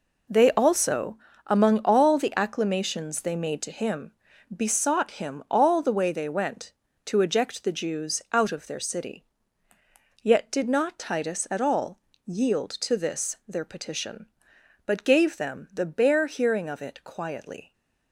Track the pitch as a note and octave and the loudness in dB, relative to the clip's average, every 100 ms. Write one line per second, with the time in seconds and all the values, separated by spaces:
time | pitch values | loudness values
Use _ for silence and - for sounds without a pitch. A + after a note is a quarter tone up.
0 | _ _ _ A3 B3 - C4+ F4 - C3 | _ _ _ 6 6 6 4 4 0 -2
1 | - A3 _ _ - G#3 G#3+ G#3+ A3 A3+ | -4 -10 _ _ 0 4 6 6 4 6
2 | D4+ D4+ - - G#3 - G#3 F#3+ G3 F3+ | 6 4 0 -2 -4 -2 -2 -2 -4 -6
3 | D#3 D3+ F3 E3+ D#3+ D3+ - - A3+ D#3 | -8 -6 -6 -4 -4 -6 -8 -6 -4 -4
4 | C#3 _ _ _ _ F3+ A3 - C#4+ D#4+ | -10 _ _ _ _ -6 -2 0 0 0
5 | D4 - D#3 C#3 - A3 D4 E4+ C#4 G3+ | -2 -6 -10 -10 -2 4 4 4 0 0
6 | F3+ D#3+ D3+ E3 F3 - - _ _ _ | 0 -2 -4 -4 -4 -8 -20 _ _ _
7 | - G#3+ F#3 A3 B3+ - G3+ D#3+ E3 D#3 | -2 2 2 2 0 -4 -6 -4 -6 -6
8 | D#3 - _ A#3 G#3+ D3+ - C#3+ - F3+ | -6 -8 _ 0 0 -4 -10 -10 -6 -8
9 | - - _ _ _ _ _ _ _ _ | -8 -14 _ _ _ _ _ _ _ _
10 | _ _ G#3+ A3+ - C#4 A#3+ C#4 E4 - | _ _ 2 2 2 -4 0 0 -2 -8
11 | - E3+ D#3 F3+ - F#3+ C4+ G#3 - F#3 | -6 -6 -4 -8 -6 -2 0 0 -2 -12
12 | _ _ - F3+ B3+ E3+ C3 - - A#3 | _ _ -10 -2 0 0 -4 -8 -2 -2
13 | E3 - - - - F3+ D#3+ F3 - D3+ | -2 -4 -8 -8 -10 -10 -8 -12 -10 -8
14 | - - - _ _ _ _ _ - G3+ | -10 -12 -20 _ _ _ _ _ -4 -2
15 | - C#4+ E4 - C#3+ C3+ - - F3 D#3 | 4 6 4 0 -8 -8 -12 -6 -4 2
16 | B3+ D4+ D4+ - A#3+ A3 D#3+ D3 C#3 - | 2 2 -2 -2 0 0 -4 -10 -12 -14
17 | - - E3 C#3+ - - - _ _ _ | -16 -10 -8 -10 -12 -18 -18 _ _ _
18 | _ | _